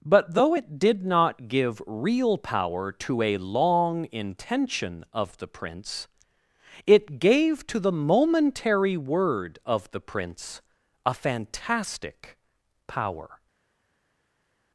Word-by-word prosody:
But 185 +2 +5
though 275 - +5
it 155 - -4
did 205 -1 +3
not 165 -9 +2
give 125 -3 0
real 210 - 0
power 90 - -3
to 120 0 -3
a 105 -2 +1
long 170 - +1
intention 110 - -4
of - - -5
the - - -11
prince, 85 +5 -9 0.8
it 205 -10 +6
gave 285 - +4
to 230 - -3
the 195 0 +1
momentary 210 - +3
word 140 - -2
of - - -2
the - - -8
prince 85 -2 -9 0.4
a - - +1
fantastic 190 - -5 0.5
power. - - -7
170 Hz, 110 wpm, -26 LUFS, -, 0.8 s, it